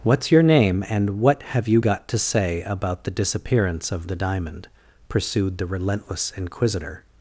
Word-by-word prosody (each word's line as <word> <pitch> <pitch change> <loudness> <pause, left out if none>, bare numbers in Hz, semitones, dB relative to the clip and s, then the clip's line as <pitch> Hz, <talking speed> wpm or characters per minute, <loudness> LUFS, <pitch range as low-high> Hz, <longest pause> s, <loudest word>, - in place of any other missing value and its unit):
"What's 130 +4 +2
your 160 0 +9
name, 115 - +5
and 100 -2 -1
what 140 +5 +4
have 120 -4 -3
you 110 +1 +5
got 110 -4 +1
to 115 - -1
say 100 -7 0
about 95 -3 -4
the - - -5
disappearance 95 -2 -1
of 85 -4 -6
the 95 - -5
diamond?" 95 -3 -5 0.4
pursued 95 -2 -1
the 95 - -4
relentless 95 0 -4
inquisitor. 95 -2 -4
100 Hz, 165 wpm, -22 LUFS, 90-115 Hz, 0.4 s, your